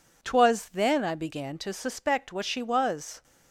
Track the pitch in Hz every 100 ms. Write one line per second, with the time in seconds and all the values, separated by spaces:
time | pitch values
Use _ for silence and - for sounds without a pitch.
0 | _ _ - 254 240 226 - 180 220 294
1 | 190 165 160 147 135 160 196 190 254 -
2 | - 269 269 190 202 254 233 240 262 156
3 | - - _ _ _